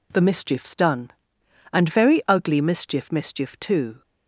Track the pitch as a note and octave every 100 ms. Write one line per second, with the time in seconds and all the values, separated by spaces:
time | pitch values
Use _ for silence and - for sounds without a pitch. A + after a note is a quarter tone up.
0 | _ F#3+ F3+ F3 - C3 - - E3+ B2+
1 | A#2+ _ _ _ _ _ - F#3+ E3 A3
2 | A#3 D#4+ - F#3+ F3+ D3 D#3 F3 - C#3
3 | - D#3 - - C3+ - - F3+ A#2 A#2
4 | _ _